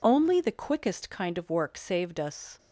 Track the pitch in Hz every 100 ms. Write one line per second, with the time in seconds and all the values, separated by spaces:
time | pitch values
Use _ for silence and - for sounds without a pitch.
0 | 226 269 320 359 277 - - 302 220 175
1 | - - 180 175 170 165 151 - - 180
2 | 175 165 147 - - - _